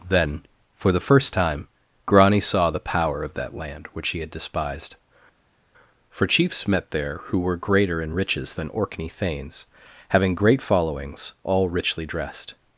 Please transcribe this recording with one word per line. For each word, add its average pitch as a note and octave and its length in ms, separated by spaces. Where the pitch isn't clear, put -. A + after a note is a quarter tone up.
Then E2 340
for - 160
the F2 80
first - 340
time D#2+ 340
Grani G2+ 340
saw F2+ 320
the E2 80
power D#2 440
of D2+ 120
that - 180
land D#2 400
which - 160
he F2 100
had D#2 120
despised, D2 640
for - 180
chiefs - 400
met F#2 240
there D2 340
who - 140
were F2+ 160
greater F#2 460
in D#2+ 100
riches E2 420
than - 160
Orkney F#2 380
thanes, D2 580
having F#2+ 260
great A2 260
followings, D#2+ 720
all F#2+ 260
richly E2+ 360
dressed. - 480